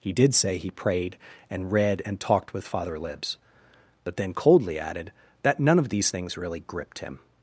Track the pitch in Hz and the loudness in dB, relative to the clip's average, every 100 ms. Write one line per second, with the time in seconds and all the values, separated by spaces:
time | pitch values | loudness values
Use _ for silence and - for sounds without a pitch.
0 | 98 92 139 - 101 92 92 - 107 90 | -2 4 4 4 0 -2 -6 -2 0 0
1 | 90 - - - _ 98 92 104 104 98 | -2 -8 -20 -20 _ -6 0 2 2 0
2 | 107 98 - 101 - 98 - 95 87 78 | -4 -8 2 2 2 -10 -6 -6 -4 -6
3 | 80 71 - - _ _ _ _ _ _ | -8 -8 -10 -10 _ _ _ _ _ _
4 | - - 95 - 151 175 95 78 78 85 | -8 -4 -4 2 6 6 4 -6 -6 -8
5 | 82 _ _ _ 139 139 143 175 135 104 | -12 _ _ _ 0 2 4 4 4 0
6 | 92 92 90 82 87 82 85 85 71 - | -2 -4 -8 -6 -6 -8 -8 -10 -8 -12
7 | - 67 _ _ | -12 -12 _ _